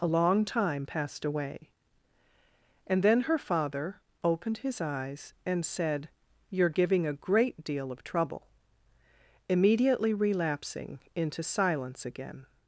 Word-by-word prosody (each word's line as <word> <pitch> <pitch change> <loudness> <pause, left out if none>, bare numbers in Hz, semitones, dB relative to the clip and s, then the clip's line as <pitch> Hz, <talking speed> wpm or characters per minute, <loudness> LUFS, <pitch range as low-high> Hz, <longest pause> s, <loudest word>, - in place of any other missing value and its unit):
A - - +3
long 170 +5 +4
time 180 - -1
passed 150 -2 -5
away, 145 -2 -4 1.2
and 185 0 +2
then 225 +4 +7
her 320 +5 +2
father 160 - -2 0.2
opened 170 +7 0
his 265 -4 -4
eyes 140 -2 -5
and 180 -2 0
said, 155 -4 -2 0.4
"You're 185 -2 +3
giving 180 +1 +3
a 150 - -1
great 195 - +1
deal 140 -3 -4
of 125 - -10
trouble," 165 -1 -2 1.0
immediately 220 +5 +5
relapsing 175 -9 -1
into 165 -1 -2
silence 155 - 0
again. 130 +1 -10
170 Hz, 125 wpm, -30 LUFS, 145-200 Hz, 1.2 s, then